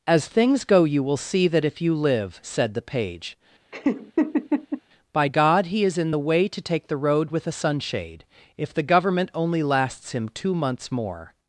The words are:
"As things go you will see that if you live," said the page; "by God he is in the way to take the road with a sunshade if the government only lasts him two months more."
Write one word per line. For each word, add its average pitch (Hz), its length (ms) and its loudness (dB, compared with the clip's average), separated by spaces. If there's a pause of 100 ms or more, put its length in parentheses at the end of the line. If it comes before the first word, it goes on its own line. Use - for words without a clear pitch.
"As 165 200 4
things 240 360 2
go 185 200 6
you 147 200 2
will 139 140 -2
see 180 300 0
that 160 160 2
if 147 160 -4
you 165 140 0
live," 131 480 0
said 113 320 -4
the 113 80 -4
page; 92 560 -6 (1700)
"by 147 160 2
God 156 400 4
he 202 180 -2
is 180 140 0
in 165 140 0
the 151 100 0
way 165 300 0
to - 100 -10
take 165 280 -4
the 151 100 -2
road 147 340 0
with 156 160 -4
a 160 60 -6
sunshade 113 720 -4 (340)
if - 160 -6
the 160 80 -2
government 180 500 2
only 165 300 -2
lasts 135 500 0
him 110 180 -4
two 190 260 -2
months 135 340 -4
more." 92 460 -6 (120)